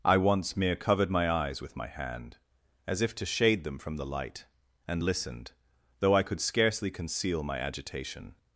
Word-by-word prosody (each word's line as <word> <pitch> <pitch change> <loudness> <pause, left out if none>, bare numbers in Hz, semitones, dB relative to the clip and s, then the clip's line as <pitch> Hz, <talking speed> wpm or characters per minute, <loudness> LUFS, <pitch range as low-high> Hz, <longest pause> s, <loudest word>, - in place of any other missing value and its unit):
I 95 - +7
once 95 -1 +2
mere 90 -2 +2
covered 100 -1 +3
my 85 -3 +2
eyes 75 -5 -1
with - - -12
my - - -6
hand, - - -9 0.5
as - - -1
if 115 -1 +1
to - - -5
shade 110 -7 +4
them 70 -3 -6
from 75 +2 -7
the 70 -2 -6
light, 70 -1 -7 0.4
and 85 -1 -2
listened, 65 -10 -2 0.5
though 100 0 +6
I 100 - +7
could 95 - -6
scarcely 110 -3 +3
conceal 85 -1 -2
my 70 -1 -4
agitation. 65 - -7
85 Hz, 180 wpm, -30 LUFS, 70-100 Hz, 0.5 s, I